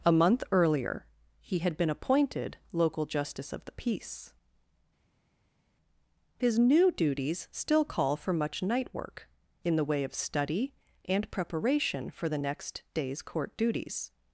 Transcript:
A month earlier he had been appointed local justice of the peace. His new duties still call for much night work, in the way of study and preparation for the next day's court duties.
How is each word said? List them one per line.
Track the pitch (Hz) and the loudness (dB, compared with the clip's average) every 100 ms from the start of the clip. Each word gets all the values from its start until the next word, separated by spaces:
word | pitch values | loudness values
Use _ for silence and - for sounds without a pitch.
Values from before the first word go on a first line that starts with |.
A | 175 | 6
month | 165 170 247 - | 6 6 4 2
earlier | 185 165 147 117 - - _ _ _ | 4 4 2 -2 -6 -10 _ _ _
he | - 175 | -6 -2
had | 175 156 | -2 0
been | 165 | -2
appointed | 147 - 277 277 135 120 - _ | -2 2 2 2 -2 -6 -10 _
local | 165 165 160 | 0 0 0
justice | 151 151 143 - 139 | -2 -2 -4 -8 -10
of | 156 | -10
the | - | -12
peace. | - 240 214 - - - _ _ _ _ _ _ _ _ _ _ _ _ _ _ _ _ _ _ _ _ _ | -6 -4 -4 -8 -16 -16 _ _ _ _ _ _ _ _ _ _ _ _ _ _ _ _ _ _ _ _ _
His | 247 220 | 0 4
new | 240 311 370 | 6 6 4
duties | - 156 135 135 175 - | 4 0 0 -2 -4 -8
still | - - 311 | -12 2 2
call | 302 - 135 | 2 0 0
for | 147 - | 0 0
much | 170 147 - | 0 -2 -2
night | 190 247 254 | -2 -2 -4
work, | - - - - _ _ _ | -8 -10 -14 -20 _ _ _
in | 175 156 | 0 0
the | |
way | 147 147 | 2 0
of | 135 | -2
study | - - 147 143 170 277 _ _ _ | -6 -4 -2 -2 -2 -4 _ _ _
and | - 190 208 | -2 -2 -2
preparation | - 175 160 220 294 - 135 - | -6 -4 -2 0 0 -2 -4 -8
for | - 165 | -4 -2
the | 147 | -2
next | 143 143 - - _ | -2 -4 -10 -14 _
day's | - 131 139 | -4 -4 -6
court | - 165 143 - | -6 -6 -6 -2
duties. | 233 156 - - - _ _ | -2 -2 -6 -10 -12 _ _